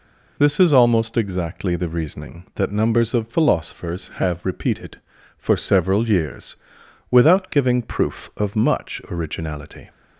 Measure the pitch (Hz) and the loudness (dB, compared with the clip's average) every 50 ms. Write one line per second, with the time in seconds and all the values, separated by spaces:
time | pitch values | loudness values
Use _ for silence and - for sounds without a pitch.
0 | _ _ _ _ _ _ _ _ 143 147 - - 185 165 147 131 120 120 117 113 | _ _ _ _ _ _ _ _ 2 2 4 2 2 4 6 6 6 6 4 2
1 | 113 - - 123 107 98 90 90 85 82 - _ - 92 87 82 90 82 82 85 | 0 0 -2 -2 -2 0 -2 -2 -2 -2 -6 _ -2 -2 0 0 -2 -2 -2 -4
2 | 80 73 - 80 71 65 - 87 - _ _ - 101 - 101 104 110 117 110 117 | -4 -4 -6 -10 -10 -10 -12 -16 -16 _ _ -2 -2 0 0 0 0 2 2 2
3 | 117 - - 117 110 - - 170 160 135 95 82 - - - - - 85 85 92 | 0 2 0 -2 -4 -2 -2 0 2 2 2 0 -2 -10 -12 -8 -6 -6 -6 -6
4 | - - - - - 92 87 82 - 95 87 _ - 135 110 - - - - - | -8 -12 -6 -2 -2 -2 -2 -2 -4 -4 -4 _ -2 -2 -2 -2 -6 -14 -16 -18
5 | _ _ _ _ _ _ _ _ - - 104 90 - - 104 92 82 92 95 107 | _ _ _ _ _ _ _ _ 0 0 0 0 2 2 2 2 2 2 0 0
6 | 117 113 107 87 78 69 - - - - - _ _ _ - - - - _ _ | 2 2 2 0 0 -2 -8 -10 -12 -12 -12 _ _ _ -20 -20 -20 -20 _ _
7 | _ _ - 123 120 151 180 196 - _ - 147 123 127 123 123 120 - - - | _ _ 4 4 6 6 4 2 0 _ -2 0 2 2 0 0 -2 -4 -2 -2
8 | 92 73 - - - - _ - 107 101 - 107 113 147 143 - - - - - | -2 -2 -2 -10 -18 -18 _ -4 -4 -2 0 0 2 2 0 -2 -4 -12 -14 -14
9 | - - 95 85 82 78 - - 82 78 76 73 71 - - - - - _ _ | -10 -6 -4 -4 -4 -4 -4 -6 -6 -6 -6 -8 -10 -12 -14 -16 -16 -18 _ _
10 | _ _ _ | _ _ _